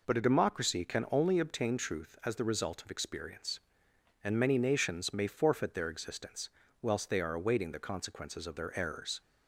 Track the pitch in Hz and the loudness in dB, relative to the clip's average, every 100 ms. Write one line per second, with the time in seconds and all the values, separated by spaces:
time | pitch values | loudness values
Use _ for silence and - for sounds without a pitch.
0 | - 117 120 139 202 - 127 - 85 113 | 2 4 6 6 4 2 -2 -2 0 -2
1 | 117 135 170 185 156 - 117 123 - 78 | 2 4 4 4 0 0 0 0 -2 -6
2 | 80 - 120 113 113 107 85 82 - 95 | -8 -6 -6 -2 0 0 -2 -6 -10 -8
3 | - 73 78 - - - _ _ _ _ | -6 -6 -8 -10 -8 -10 _ _ _ _
4 | _ _ 104 110 127 135 127 139 - 85 | _ _ -2 2 4 4 4 2 0 -2
5 | 95 101 101 - 156 156 - 92 82 80 | -4 -2 -2 2 2 4 -2 -2 -4 -4
6 | - - - - - _ _ _ 117 104 | -10 -10 -12 -12 -12 _ _ _ 0 0
7 | - 98 82 82 98 127 85 76 - 95 | 0 0 0 0 2 2 0 -6 -6 -6
8 | - - 73 - 85 82 82 - 85 - | -6 -10 -10 -8 -8 -6 -6 -2 -2 -4
9 | - - _ _ | -8 -10 _ _